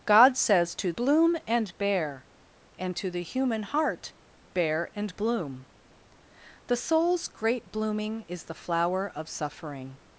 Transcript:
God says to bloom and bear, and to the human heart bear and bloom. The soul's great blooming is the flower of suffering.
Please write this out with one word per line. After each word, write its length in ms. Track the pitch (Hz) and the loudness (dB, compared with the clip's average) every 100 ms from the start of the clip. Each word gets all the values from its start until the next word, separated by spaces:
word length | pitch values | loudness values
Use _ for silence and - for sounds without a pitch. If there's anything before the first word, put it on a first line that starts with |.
God 300 | - 208 262 | 4 8 8
says 380 | 254 - 185 175 | 6 2 4 2
to 160 | - 185 170 | -2 -4 0
bloom 400 | 247 311 330 339 - | 2 4 4 2 0
and 300 | 233 202 - | -2 -2 -4
bear, 480 | 202 190 151 135 - - - _ - - | 0 0 -2 -6 -18 -20 -20 _ -20 -6
and 160 | 185 180 | -6 -4
to 140 | 190 | -4
the 120 | 175 | -4
human 400 | 175 254 262 220 | -4 -2 0 0
heart 500 | 202 294 294 180 - - - - - | -2 0 0 -2 -12 -20 -20 -20 -4
bear 380 | 185 160 156 170 | 0 0 0 -2
and 220 | 208 208 - | -4 -6 -2
bloom. 500 | 220 240 147 131 131 - _ - - - - - - - - | -2 -2 -4 -8 -14 -20 _ -20 -20 -20 -20 -20 -20 -20 -4
The 100 | 247 | -2
soul's 500 | - 320 339 359 - | 2 2 4 2 -2
great 460 | - 226 240 - | -2 -2 -2 -4
blooming 540 | 220 214 214 214 220 196 | -4 -2 -2 -2 -6 -8
is 180 | 175 | -10
the 100 | - | -8
flower 580 | - - 170 170 185 196 | -10 -2 0 2 0 -4
of 140 | - 156 | -6 -10
suffering. 680 | - 147 - 160 139 131 135 - | -6 -6 -6 -10 -8 -10 -14 -20